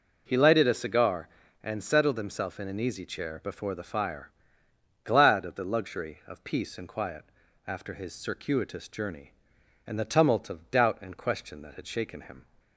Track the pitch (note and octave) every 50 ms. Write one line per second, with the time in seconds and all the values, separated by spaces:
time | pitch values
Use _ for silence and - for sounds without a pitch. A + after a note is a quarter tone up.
0 | _ _ _ _ _ - C3 B2 C#3 D#3 D#3+ D#3+ C#3+ B2 A2+ - - G#2+ G2 A#2
1 | A#2+ G#2+ F2+ E2+ D#2+ _ _ _ _ _ _ _ - G#2 G#2+ G#2+ G2 - D3+ D3+
2 | D3 D3 B2 A2+ G#2 G2 - - G2+ F#2 - - G2+ F#2+ F#2+ G#2 A#2 B2 G2 F#2
3 | F2 - - - F2 D#2+ D#2+ D#2+ - G2+ F#2 - G#2+ G2+ F#2 E2 F2 - - G#2+
4 | G2+ F2+ D#2+ C#2+ C2+ - _ _ _ _ _ _ _ _ _ _ _ _ _ _
5 | _ - A2 C3+ D3 C3+ A2 G2 E2+ F2 D#2 - F#2 F#2 A2 A#2 G2+ - - F#2+
6 | E2 D#2 D2 - _ - F#2 - _ - - C3 F#2+ - - - F2+ F2+ - A2
7 | G#2 F#2 D#2+ D2+ - _ _ _ _ _ _ _ _ - F#2+ F#2 - - F2+ F#2
8 | F#2+ E2 - - - - G#2 - - - C#3+ B2+ G2 - - E2+ - - - -
9 | G#2+ G2+ E2+ C#2+ C#2 - _ _ _ _ _ _ _ _ _ _ _ - A2 G#2+
10 | A2 - - D#3 E3 C#3+ A#2 G#2+ - - F#2 E2 - _ - B2+ A#2+ A2+ G#2+ -
11 | - F#2+ F2+ - - B2 B2 - - - D#2 D2+ D2 D2+ C#2 - D#2 - - A#2
12 | A2+ - - D#2 - - - C2 - _ _ _ _ _ _